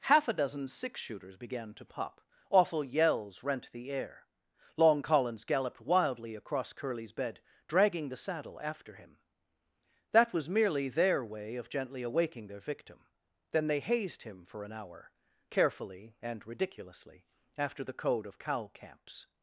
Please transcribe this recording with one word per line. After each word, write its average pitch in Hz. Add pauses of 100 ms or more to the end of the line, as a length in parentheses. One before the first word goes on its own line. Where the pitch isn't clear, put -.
Half 294
a 226
dozen 139
six -
shooters 95
began 110
to 120
pop, - (280)
awful 170
yells 127
rent 131
the 123
air, 131 (500)
Long 156
Collins 127
galloped 135
wildly 127
across 123
Curly's 117
bed, 123 (260)
dragging 165
the 127
saddle 143
after 147
him. 80 (920)
That 233
was 151
merely 175
their 156
way 107
of 120
gently 135
awaking 120
their 101
victim. - (460)
Then 156
they 147
hazed 214
him 95
for 104
an 101
hour, 98 (380)
carefully 110
and 117
ridiculously, 92 (300)
after 143
the -
code 120
of 98
cow 127
camps. - (140)